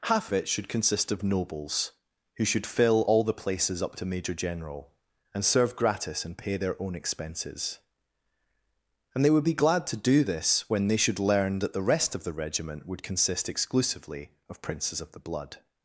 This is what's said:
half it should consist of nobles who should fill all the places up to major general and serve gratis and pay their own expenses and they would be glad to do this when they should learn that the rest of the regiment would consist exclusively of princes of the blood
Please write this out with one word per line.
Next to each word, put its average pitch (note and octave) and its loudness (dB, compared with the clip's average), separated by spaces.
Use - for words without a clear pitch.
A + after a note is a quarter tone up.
half A3 2
it F#2+ 0
should - -4
consist - 0
of G#2 -2
nobles F2+ -2
who A2+ 2
should G#2 -2
fill A2+ 4
all A2 6
the A2 0
places F#2 -2
up - -4
to - -6
major F#2 -4
general E2 -6
and G2+ -2
serve B2 2
gratis G2+ 0
and F2 -10
pay G2 -4
their F#2 -2
own F#2 -4
expenses - -6
and C3+ 2
they D3 8
would D#3 6
be E3 2
glad D#3+ 4
to - -4
do C3 6
this - 0
when G2+ 2
they A2 4
should G2+ 0
learn G2 4
that G2 -2
the F#2+ -2
rest D3 2
of E2+ -8
the F2 -4
regiment D#2 -6
would F2+ -8
consist - -2
exclusively - -2
of - -12
princes D#2+ -6
of D#2+ -12
the - -16
blood D2 -8